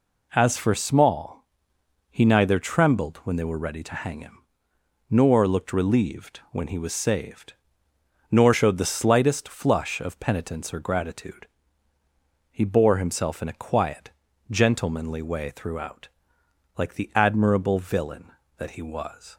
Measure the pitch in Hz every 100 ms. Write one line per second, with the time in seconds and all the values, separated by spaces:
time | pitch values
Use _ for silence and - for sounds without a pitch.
0 | _ _ _ 123 120 - 113 98 - 139
1 | 143 78 82 - _ _ _ _ _ _
2 | _ - 113 110 98 95 - - 160 117
3 | 78 - - 87 82 80 78 78 78 -
4 | 92 76 73 - _ _ _ _ _ _
5 | _ 117 139 120 98 92 - 95 92 123
6 | 92 - - - _ - 85 87 82 -
7 | - 98 71 - - _ _ _ _ _
8 | _ _ _ 113 120 113 107 92 90 -
9 | 113 117 135 139 - - 139 95 - -
10 | 87 - - 92 82 80 82 80 76 92
11 | 82 - - - - _ _ _ _ _
12 | _ _ _ _ _ - 104 110 110 95
13 | 90 - 82 - 82 - - 117 80 71
14 | - _ _ _ - 104 117 113 82 80
15 | 80 80 80 82 71 - 87 80 73 -
16 | - _ _ _ _ _ _ - 87 -
17 | 98 110 104 107 104 101 95 95 90 92
18 | 73 73 - _ _ _ 80 - 80 78
19 | 78 - -